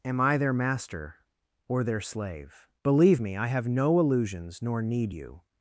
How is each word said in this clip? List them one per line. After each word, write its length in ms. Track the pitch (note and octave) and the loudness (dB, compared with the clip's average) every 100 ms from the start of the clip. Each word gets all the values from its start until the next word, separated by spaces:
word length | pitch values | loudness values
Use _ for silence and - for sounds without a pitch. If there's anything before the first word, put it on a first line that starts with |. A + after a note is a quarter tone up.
Am 160 | C3 B2+ | -4 0
I 180 | C3 D3 | 2 2
their 160 | C#3 | 2
master 640 | B2 B2+ C3 - E2+ D2+ - _ _ _ _ - | 0 0 -4 -6 -10 -12 -16 _ _ _ _ -4
or 160 | B2+ | -2
their 180 | A#2 A2 | 0 -2
slave? 680 | - A2 G2+ D#2 C#2 - _ _ | -4 -8 -6 -8 -14 -20 _ _
Believe 360 | C#3+ C#3 F3+ D#3 | 2 6 6 6
me, 180 | G#2+ F#2+ | 0 -4
I 120 | A#2 | -2
have 180 | C3 A#2+ | -2 0
no 320 | B2 C#3+ E3+ | 0 2 2
illusions, 640 | D#3 B2+ G#2+ F#2 E2+ E2+ | 2 2 0 -6 -10 -8
nor 180 | A#2 A#2 | -6 -4
need 320 | A2 A#2+ A2 | -2 -2 -2
you." 300 | E2+ B1+ D#2+ _ _ | -6 -12 -16 _ _